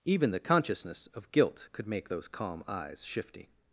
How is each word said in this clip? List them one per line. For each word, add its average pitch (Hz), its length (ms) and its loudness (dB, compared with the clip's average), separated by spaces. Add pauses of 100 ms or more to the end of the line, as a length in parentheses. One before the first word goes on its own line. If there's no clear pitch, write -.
Even 165 280 4
the 92 80 -2
consciousness - 720 0
of - 180 -14
guilt - 420 4
could 104 140 -10
make 104 220 -6
those 85 220 -6
calm 85 400 -8
eyes 78 360 -8
shifty. - 440 -8 (240)